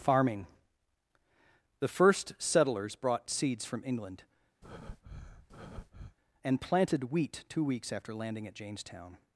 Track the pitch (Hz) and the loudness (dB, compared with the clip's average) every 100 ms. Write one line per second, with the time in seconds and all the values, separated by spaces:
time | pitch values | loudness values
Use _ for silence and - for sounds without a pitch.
0 | - 131 131 104 92 _ _ _ _ _ | 6 6 4 0 -10 _ _ _ _ _
1 | _ _ _ _ _ _ _ _ 135 - | _ _ _ _ _ _ _ _ -4 8
2 | 185 190 - - - 170 139 107 104 - | 8 8 -4 -8 2 4 4 2 -4 -2
3 | 131 117 - - 143 117 - 117 131 120 | 0 0 -2 -2 -2 -2 -6 -6 -4 -4
4 | 98 92 - _ _ _ - - - - | -4 -12 -16 _ _ _ -18 -14 -12 -14
5 | - - - - - - - - - - | -14 -14 -14 -20 -20 -18 -14 -14 -14 -16
6 | - _ _ _ 135 131 - 180 190 151 | -16 _ _ _ -2 -2 2 4 4 2
7 | 127 165 147 - - - 147 123 - 104 | 0 0 -2 -6 -6 -2 0 -2 -4 -8
8 | - 110 113 110 107 - 104 101 - 92 | -6 -6 -6 -6 -8 -12 -12 -12 -12 -14
9 | 90 87 _ | -14 -18 _